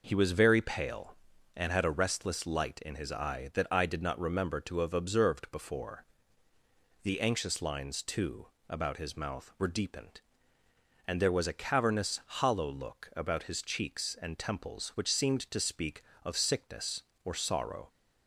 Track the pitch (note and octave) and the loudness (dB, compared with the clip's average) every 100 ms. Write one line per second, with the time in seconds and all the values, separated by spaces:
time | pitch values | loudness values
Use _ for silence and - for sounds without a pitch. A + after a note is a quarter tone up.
0 | - G2 F#2+ F2 A2+ A2+ - - C#2 A#1 | 0 4 6 8 8 8 2 -4 -4 -6
1 | - - - - - - E2+ F2+ E2+ F2 | -12 -18 -20 -20 -18 -6 0 2 2 2
2 | F#2 - F#2+ E2+ F2 D#2+ D2+ - D2+ C#2+ | 0 0 -4 -4 0 0 0 -4 -10 -8
3 | D2 - D2 B1+ C2+ - F#2+ F#2 F2+ E2 | -6 -4 -4 -4 -2 0 2 4 2 2
4 | E2+ B1 E2 F#2 F2+ D2 - E2+ E2 F2 | 0 0 0 0 0 -2 -2 -2 0 0
5 | F2 A2 G#2 D#2 - - - C#3 A2+ G#2 | 2 4 4 2 -6 -12 -8 -6 -6 -12
6 | - _ _ _ _ _ _ _ _ _ | -18 _ _ _ _ _ _ _ _ _
7 | G2+ F#2+ A2 A#2 F#2 - D#2+ C#2+ C#2 - | -2 2 2 2 -2 -2 -2 -2 -4 -6
8 | - - F2 - - _ - D#2+ D#2 C#2 | -4 -2 -2 -4 -14 _ -10 -2 -2 -2
9 | D2+ D#2+ D2 C2 - _ F#2 E2+ G2 - | -8 -6 -6 -6 -12 _ 0 2 -2 -6
10 | - - _ _ _ _ _ _ _ _ | -16 -20 _ _ _ _ _ _ _ _
11 | - F2+ F#2+ F2+ E2+ - - C#3 A#2 G#2+ | -4 4 4 4 0 -4 0 2 4 2
12 | G2 - - - C3 G2+ D2+ C#2 C2 - | 0 -6 -8 2 2 4 0 -4 -8 -10
13 | - - E2 E2 - E2+ - - F#2 - | -10 -6 -2 -2 -2 -8 -4 -4 -4 -4
14 | - - F2 E2 - G2+ - G2+ - - | -6 -6 -8 -6 -4 -4 -6 -10 -6 -4
15 | - - C3+ C3+ - G#2 - - D#2+ - | 0 2 2 2 0 -2 -4 -2 -4 -4
16 | - - - - - - _ - - - | -20 -10 -6 -2 0 0 _ -8 -6 -6
17 | _ _ F#2 F2 - E2+ A1+ - - _ | _ _ -6 -4 0 -2 -2 -8 -12 _
18 | _ _ | _ _